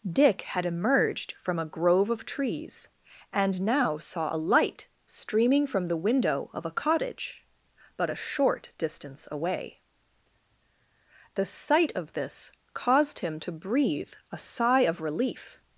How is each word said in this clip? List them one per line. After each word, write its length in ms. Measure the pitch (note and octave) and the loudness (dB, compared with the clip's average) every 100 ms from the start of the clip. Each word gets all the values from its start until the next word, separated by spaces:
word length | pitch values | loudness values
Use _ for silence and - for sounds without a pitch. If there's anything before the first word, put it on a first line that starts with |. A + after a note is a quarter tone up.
| G3 | 0
Dick 320 | E3+ C#4+ - | 4 4 4
had 240 | - F#3 | -4 -4
emerged 680 | F3 E3+ G3+ C4 D3+ - - - | -2 0 2 4 2 -2 -10 -8
from 200 | - E3+ | -4 -4
a 60 | |
grove 440 | D#3+ D#3+ F3 F3+ G3+ | -4 2 4 6 4
of 160 | A3+ | -2
trees 640 | - - C4+ D3+ G2+ - - _ _ - - | -4 -4 -2 -2 -6 -8 -10 _ _ -20 -4
and 300 | G#3 G3 F#3 | 0 0 0
now 360 | G3 C#4 G3 D3+ | 2 2 2 -2
saw 340 | - - D#3+ | -2 -2 -2
a 60 | D#3+ | -2
light 500 | D#3+ C4 - - - _ | 2 4 2 -4 -20 _
streaming 640 | - - - G#3+ A#3+ C#4+ C#4+ | -14 -10 -2 2 4 4 2
from 200 | G3 F3 | 0 0
the 100 | E3 | 0
window 520 | F#3+ C4+ F3+ C#3 - | 2 2 2 0 -4
of 120 | - | -6
a 60 | D#3+ | -6
cottage 760 | - - - A#2+ - - - _ _ _ _ - - | -4 0 0 0 -6 -10 -12 _ _ _ _ -20 -4
but 120 | E3 | -4
a 60 | |
short 580 | D#3 - - C4+ - - - | -2 -6 2 2 2 -8 -4
distance 500 | D#3 - C#3+ C#3 - | -4 -4 -10 -10 -8
away. 520 | D3 E3+ E3+ - _ _ _ _ _ _ _ _ _ _ _ _ _ _ - - | -4 -2 -2 -6 _ _ _ _ _ _ _ _ _ _ _ _ _ _ -20 -8
The 100 | - | -4
sight 460 | G3 - - D4+ E4+ | -2 0 2 2 2
of 180 | - D#3 | -2 -6
this 400 | D3 C#3 - - _ _ | -6 -4 -4 -4 _ _
caused 460 | - - C#4 D4 - | -6 2 2 2 -2
him 220 | E3+ D#3 | -4 -4
to 100 | - | -8
breathe 640 | D#3+ F#3 C4 B3+ D3 - - _ | -8 -2 0 2 0 -6 -14 _
a 60 | E3+ | -2
sigh 440 | - - A#3+ C4 | 0 2 2 4
of 200 | A3 E3+ | 4 2
relief. 580 | D#3 D#3 B3+ - - - _ | -4 0 -2 -2 -14 -20 _